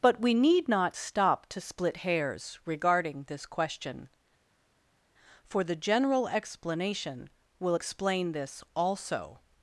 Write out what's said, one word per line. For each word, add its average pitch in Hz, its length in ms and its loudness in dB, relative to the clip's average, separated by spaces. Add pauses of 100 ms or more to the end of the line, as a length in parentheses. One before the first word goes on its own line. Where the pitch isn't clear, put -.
But 247 180 6
we 233 140 4
need 311 340 6
not 190 300 2
stop - 520 0
to - 120 -10
split - 380 -4
hairs 160 720 -4
regarding 160 560 0
this 143 240 -12
question, - 600 -6 (1300)
for 190 220 -2
the 170 100 -2
general 240 540 2
explanation 170 1000 -4 (280)
will 180 160 2
explain 185 600 -2
this 143 320 -8 (120)
also. 151 640 -4 (240)